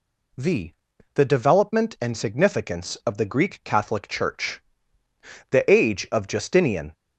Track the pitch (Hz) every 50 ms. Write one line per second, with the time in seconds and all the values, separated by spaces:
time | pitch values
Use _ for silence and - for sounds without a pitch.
0 | _ _ _ _ _ _ _ 127 127 180 175 110 82 82 _ _ _ _ _ _
1 | _ _ _ - 139 117 143 127 113 135 160 196 202 202 - 220 226 220 - _
2 | 123 120 117 - - 113 104 127 180 202 - 123 104 - 87 87 85 - - -
3 | _ 117 104 104 113 95 - 127 180 196 - - _ - - 107 104 - 113 101
4 | - - - - 98 80 - - - - - - _ _ _ _ _ _ _ _
5 | _ _ _ _ _ - - - _ _ - 131 - - 190 - - 113 104 -
6 | - _ - 113 98 - - 101 - - - 180 185 131 101 82 73 78 - _
7 | _ _ _